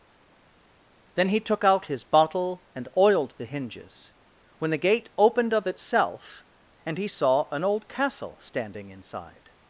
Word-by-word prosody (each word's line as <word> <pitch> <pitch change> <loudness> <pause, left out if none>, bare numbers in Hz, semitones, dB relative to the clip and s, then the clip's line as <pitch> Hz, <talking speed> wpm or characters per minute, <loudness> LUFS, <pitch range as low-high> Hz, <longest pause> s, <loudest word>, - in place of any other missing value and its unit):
Then 180 +2 +2
he 215 +2 +2
took 215 -1 -1
out 190 0 +4
his 140 -6 -5
bottle 180 +4 +2
and 130 -1 -10
oiled 190 - +4
the 120 - -9
hinges, 130 -3 -10 0.5
when 160 0 -2
the 155 - +1
gate 220 +8 +1
opened 230 +2 +4
of 215 -3 +1
itself, 185 - -1 0.4
and 160 0 -5
he 205 +2 -3
saw 135 -5 +2
an 145 +2 -4
old 210 +2 -1
castle 275 +1 -1
standing 105 -3 -6
inside. 95 -1 -11
180 Hz, 150 wpm, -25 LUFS, 145-210 Hz, 0.5 s, out